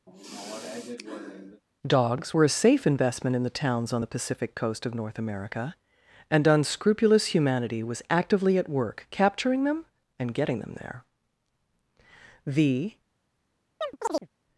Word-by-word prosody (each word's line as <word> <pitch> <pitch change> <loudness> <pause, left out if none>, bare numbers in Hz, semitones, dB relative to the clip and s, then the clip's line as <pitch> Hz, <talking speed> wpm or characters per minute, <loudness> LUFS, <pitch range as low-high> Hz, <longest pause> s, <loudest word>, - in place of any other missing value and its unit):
Dogs 130 +4 +1
were 160 -1 +6
a - - +7
safe 230 - +4
investment 130 -2 +1
in 125 - -1
the 125 - -2
towns 120 -5 -2
on 120 -1 -1
the 115 - -3
Pacific 120 -1 -5
Coast 115 0 -5
of 120 - -5
North 110 -1 -8
America, 110 - -7 0.5
and 155 0 +5
unscrupulous 210 - +4
humanity 125 - 0
was 120 0 -7
actively 190 +3 +3
at 180 -3 0
work 130 -7 -4
capturing 255 +7 +1
them 300 +3 -1 0.3
and 120 -2 -5
getting 140 -3 -1
them - - -13
there. - - -14 1.4
The 145 - +1
135 Hz, 120 wpm, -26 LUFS, 120-175 Hz, 1.4 s, a